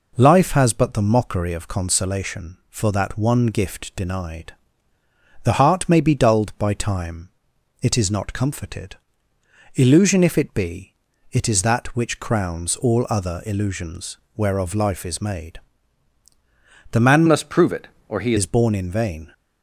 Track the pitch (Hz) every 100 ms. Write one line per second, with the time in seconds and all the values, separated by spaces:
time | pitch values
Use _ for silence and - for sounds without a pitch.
0 | _ - 135 190 175 143 127 - 123 -
1 | 104 120 - 92 87 82 - 98 92 -
2 | 95 98 95 - 87 90 _ - 110 101
3 | 95 - 110 123 120 104 92 - - -
4 | 92 95 85 82 - _ _ _ _ _
5 | _ _ _ - - 101 139 180 - 165
6 | 147 139 117 110 104 - 107 98 - 92
7 | 85 82 87 _ _ _ _ _ 123 123
8 | 98 101 - - 135 - - - 92 -
9 | _ _ _ _ _ _ - - 127 156
10 | 196 190 175 - - 110 87 90 95 _
11 | _ _ _ 123 - 98 113 117 - -
12 | 120 - - 110 92 85 85 - 127 117
13 | 123 110 90 85 107 101 104 92 85 85
14 | - - _ - 101 98 90 104 107 95
15 | 90 80 104 90 80 - _ _ _ _
16 | _ _ _ _ _ _ _ _ - 117
17 | 123 147 165 147 - - 147 85 - _
18 | _ 107 113 110 92 120 117 104 92 107
19 | 113 78 80 _ _ _